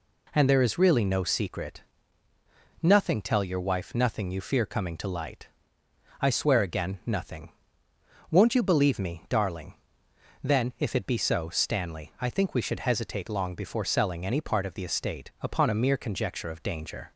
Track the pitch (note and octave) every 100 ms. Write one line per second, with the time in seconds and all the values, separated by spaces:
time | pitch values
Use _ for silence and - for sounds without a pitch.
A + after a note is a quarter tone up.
0 | _ _ _ D3+ C3+ C3+ B2 - F#3 C3
1 | G2 F#2+ F2 - G2+ - D2+ - _ _
2 | _ _ _ _ _ _ _ _ D#3+ G3+
3 | - A2+ - A2 F#2+ F#2 F#2 F#2 - A#2
4 | B2 - F#2 F#2+ - C3 G#2+ A2+ F2+ E2
5 | G2+ F2+ D2+ - - _ _ _ _ _
6 | _ - C#3 - D3 B2+ F#2+ G2 F2 G2
7 | - G2 - D#2+ D2 _ _ _ _ _
8 | _ - - D#3+ A#3 B3+ G3 D#3+ C#3+ B2
9 | F#2 E2+ - A#2+ G2+ E2 D#2 - _ _
10 | _ _ _ _ B2+ C#3 A#2+ - D3 B2+
11 | - A#2 - G2+ E2 - - G#2 E2+ D#2+
12 | D2+ _ B2 - G3 B2+ - A#2+ - A#2
13 | A#2 G#2+ - G#2 F2+ F2 F#2+ A2+ G2 -
14 | G2+ E2+ F#2 C3 - G#2+ F#2 F#2+ F2+ -
15 | A2 D#2 - _ B2 - C#3 G#2+ C3 C#3
16 | - F#2+ G2 - E2+ D#2+ - D#2+ D#2+ -
17 | -